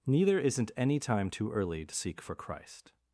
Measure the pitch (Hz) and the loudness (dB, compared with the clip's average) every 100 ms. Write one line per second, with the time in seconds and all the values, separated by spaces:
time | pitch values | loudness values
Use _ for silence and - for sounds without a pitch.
0 | - 139 196 190 139 127 110 - 127 147 | 4 4 4 4 2 2 -2 0 2 2
1 | - 107 95 - 110 104 92 80 78 - | 2 0 0 -2 -2 0 -2 -4 -6 -6
2 | 92 - - - - 71 - - - _ | -6 -8 -10 -12 -10 -12 -12 -20 -20 _
3 | _ | _